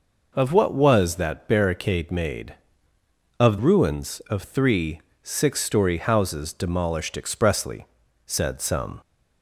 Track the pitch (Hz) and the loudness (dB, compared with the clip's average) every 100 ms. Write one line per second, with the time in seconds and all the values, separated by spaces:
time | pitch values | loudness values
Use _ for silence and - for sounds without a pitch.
0 | _ _ _ - 131 180 220 135 143 113 | _ _ _ -4 2 2 2 4 6 6
1 | 87 87 80 80 - 107 98 90 - 87 | 4 -2 -4 -4 0 2 2 0 -2 -2
2 | 78 87 80 58 57 - _ _ _ _ | -2 -4 -4 -6 -12 -20 _ _ _ _
3 | _ _ _ _ 120 101 131 196 95 73 | _ _ _ _ 2 4 2 4 2 0
4 | 73 - - 101 - - 135 98 80 82 | -8 -14 -6 -6 -4 0 2 0 -2 -8
5 | _ _ - - 147 - - 107 95 85 | _ _ -12 -2 -2 -2 -2 2 2 0
6 | - 110 92 78 78 - 90 90 85 80 | 0 0 0 -6 -10 -8 -4 -2 -2 -4
7 | - - - - 107 - - 53 - _ | -6 -10 -10 0 0 0 -6 -12 -18 _
8 | _ _ _ - 76 65 - 78 53 55 | _ _ _ -4 -4 -4 -6 -4 -6 -12
9 | _ _ _ _ | _ _ _ _